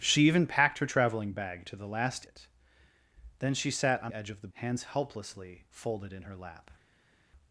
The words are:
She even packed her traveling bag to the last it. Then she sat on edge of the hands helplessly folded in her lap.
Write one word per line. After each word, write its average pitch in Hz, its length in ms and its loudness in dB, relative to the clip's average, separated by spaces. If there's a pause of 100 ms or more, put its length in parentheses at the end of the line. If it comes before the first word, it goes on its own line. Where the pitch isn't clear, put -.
She - 200 6
even 160 240 8
packed - 320 4
her 143 80 0
traveling 110 480 2
bag 90 320 -8
to - 100 -12
the 101 100 -12
last 113 420 -4
it. - 240 -20 (920)
Then 135 140 0
she 139 160 -2
sat 131 320 2
on 113 120 -8
edge 104 200 -10
of 101 100 -12
the 101 120 -12
hands 120 300 -4
helplessly 98 880 -8
folded 101 420 -6
in 95 120 -14
her 98 120 -14
lap. 87 340 -16 (800)